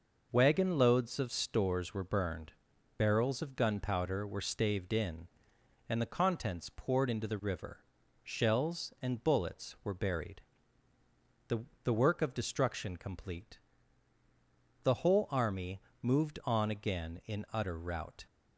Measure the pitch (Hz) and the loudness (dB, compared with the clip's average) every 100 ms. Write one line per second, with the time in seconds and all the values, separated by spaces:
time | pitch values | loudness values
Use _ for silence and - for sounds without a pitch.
0 | _ _ _ 120 135 156 185 160 123 123 | _ _ _ 4 6 4 0 4 6 6
1 | 120 - 127 - - 113 98 90 87 101 | 2 -4 -4 -4 0 2 2 0 -2 -6
2 | 92 104 87 80 78 _ _ _ _ - | -2 0 0 -4 -10 _ _ _ _ 0
3 | 107 107 127 131 143 131 117 104 - 92 | 2 4 2 -2 -6 0 0 2 0 0
4 | 90 95 104 101 - - 110 101 90 110 | 0 -2 -4 -4 -6 0 0 0 0 0
5 | 98 80 85 _ _ _ _ _ - 117 | 0 -4 -12 _ _ _ _ _ -4 -2
6 | 113 - 190 175 110 87 - - - 127 | -2 0 0 0 -4 -4 -10 -10 -2 0
7 | 135 110 104 107 101 90 104 90 _ _ | 2 -2 -2 -2 -2 -4 -6 -14 _ _
8 | _ _ - - 113 113 156 170 - - | _ _ -14 0 2 2 0 -6 -12 -6
9 | 127 120 160 131 85 - - - 107 92 | -4 0 2 2 0 -6 -16 -8 -8 -2
10 | 101 85 - - _ _ _ _ _ _ | -2 -2 -6 -14 _ _ _ _ _ _
11 | _ _ _ _ _ 117 123 _ - 110 | _ _ _ _ _ -6 -6 _ 0 4
12 | 135 175 143 127 - - 127 - 101 90 | 4 2 -2 -2 -6 0 0 0 -8 -6
13 | 98 92 - 87 - - _ _ _ _ | -8 -8 -8 -8 -10 -20 _ _ _ _
14 | _ _ _ _ _ _ _ _ 135 123 | _ _ _ _ _ _ _ _ 0 2
15 | 170 196 - 135 113 95 90 95 _ _ | 4 4 2 0 0 0 -4 -8 _ _
16 | 120 139 151 - - 113 107 104 110 90 | 2 2 2 -4 0 2 2 0 -2 -2
17 | 82 85 - 104 - 110 98 82 85 82 | -4 -8 -6 -6 -4 -4 -2 -4 -4 -4
18 | 80 - - _ _ | -6 -12 -20 _ _